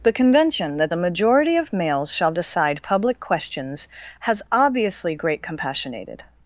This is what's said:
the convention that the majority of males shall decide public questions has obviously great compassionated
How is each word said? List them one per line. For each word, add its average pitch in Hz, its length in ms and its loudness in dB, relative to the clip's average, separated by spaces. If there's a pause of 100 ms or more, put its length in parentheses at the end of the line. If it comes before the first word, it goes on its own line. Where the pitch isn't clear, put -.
the 226 100 4
convention 254 640 2
that 156 140 2
the 170 160 -2
majority 240 520 2
of 320 160 -2
males 151 400 -2
shall 160 180 0
decide 160 520 0
public 214 360 0
questions 147 680 -4 (300)
has 220 320 -2
obviously 226 640 2
great 156 260 -2
compassionated 135 840 -8 (220)